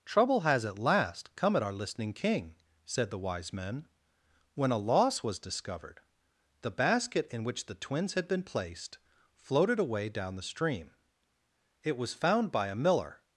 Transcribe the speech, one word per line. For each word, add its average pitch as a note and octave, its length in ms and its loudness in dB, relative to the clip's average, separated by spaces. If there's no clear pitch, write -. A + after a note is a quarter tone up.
"Trouble A#3+ 360 4
has C#3 240 4
at G2+ 140 -6
last B2+ 560 0
come G3+ 200 2
at B2+ 80 4
our G2+ 100 -2
listening G#2 400 -4
king," A2 440 -2
said A2 260 -2
the G#2 80 -6
wise F2+ 340 -4
men, G2+ 340 -6
when C3+ 160 2
a A#2 60 2
loss D3+ 460 4
was G#2 160 -4
discovered. - 640 -10
The B2+ 100 -4
basket C#3+ 640 2
in A2+ 100 -4
which A#2+ 240 -4
the G#2 80 -8
twins E3 400 -4
had F3+ 120 0
been F#3 160 0
placed F2+ 560 -6
floated F#3+ 420 2
away A2 320 0
down F#2+ 260 -6
the F#2 60 -10
stream. B2 520 -4
It D3+ 120 0
was A#2 180 -4
found G3+ 360 2
by G#2 180 0
a G2 80 -6
miller. B2+ 460 0